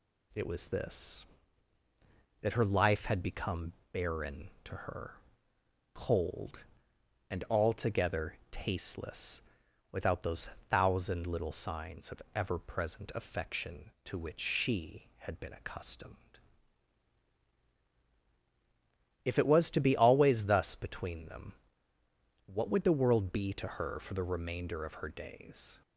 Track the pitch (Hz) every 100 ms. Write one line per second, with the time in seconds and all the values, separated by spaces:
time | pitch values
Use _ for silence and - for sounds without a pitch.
0 | _ _ _ 107 - 85 - - - -
1 | - - - - _ _ _ _ _ _
2 | _ - _ _ 107 120 104 98 104 104
3 | - 101 92 - - 87 82 - _ -
4 | 87 80 71 71 - - - 95 - -
5 | - - _ _ _ _ _ _ _ -
6 | - 107 85 - - - - - _ _
7 | _ _ _ 95 - 110 110 113 117 104
8 | 90 80 82 - _ - - 90 - -
9 | - - - - - _ _ _ _ 95
10 | 98 90 85 82 - - - 98 95 95
11 | 95 87 85 85 78 - - 80 82 82
12 | - - - 107 92 85 - - 82 -
13 | 92 - - - - - 87 78 80 _
14 | - 90 80 - - - - 104 80 -
15 | - _ - 82 - - - - - -
16 | - - _ - _ _ _ _ _ _
17 | _ _ _ _ _ _ _ _ _ _
18 | _ _ _ _ _ _ _ _ _ _
19 | _ _ 127 123 135 156 165 160 135 -
20 | 117 139 143 117 101 98 - - - -
21 | 90 82 80 - - - _ _ _ _
22 | _ _ _ _ - 95 156 202 185 151
23 | 127 117 95 104 98 - 98 - 76 -
24 | - 95 90 87 82 87 87 82 78 -
25 | 78 73 73 - - - - - _